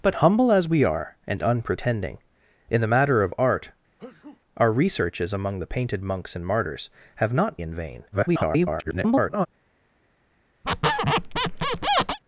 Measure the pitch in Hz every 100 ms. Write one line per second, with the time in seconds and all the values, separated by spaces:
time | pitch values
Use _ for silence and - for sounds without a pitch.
0 | 202 - 165 214 254 196 165 165 110 78
1 | 76 _ - 101 101 120 113 92 123 113
2 | 82 50 _ _ _ _ - 117 110 120
3 | 143 120 95 - 127 95 - _ _ _
4 | 254 - 294 - _ - 113 113 190 -
5 | 87 - 87 101 98 98 82 120 123 98
6 | 95 95 - 92 87 110 90 69 - _
7 | - - 110 127 220 - 82 82 80 60
8 | - 98 131 170 80 151 175 80 80 -
9 | 220 240 101 208 175 _ _ _ _ _
10 | _ _ _ _ _ _ - - 466 427
11 | - 453 - 480 494 - 554 494 - 740
12 | - 831